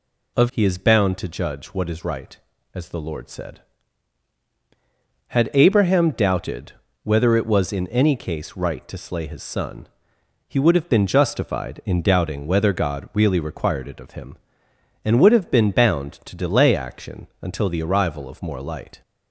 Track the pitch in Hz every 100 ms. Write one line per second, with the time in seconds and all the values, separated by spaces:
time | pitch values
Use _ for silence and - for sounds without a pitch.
0 | _ _ _ - 120 - 101 90 - 110
1 | 98 92 90 - 85 71 - 92 85 82
2 | 85 71 65 - _ _ _ 95 82 85
3 | 78 71 64 - 50 - _ _ _ _
4 | _ _ _ _ _ _ _ _ _ _
5 | _ _ _ 120 117 139 160 208 180 185
6 | 170 127 98 90 - 62 73 - _ _
7 | 104 110 120 113 110 104 95 98 85 127
8 | 151 135 - 80 - 95 87 71 - 90
9 | - 85 73 71 - 104 69 55 - _
10 | _ _ _ _ _ 135 147 170 - 113
11 | 98 135 139 - 82 60 52 - - 90
12 | 82 92 78 71 73 95 104 95 76 71
13 | - 101 107 92 76 - 104 73 64 69
14 | 62 - 62 82 _ _ _ _ _ _
15 | 107 120 190 226 175 127 107 95 120 76
16 | 69 - - 87 87 107 143 82 64 -
17 | - - - _ 92 - 101 82 80 98
18 | 92 76 65 - - 67 71 78 - -
19 | _ _ _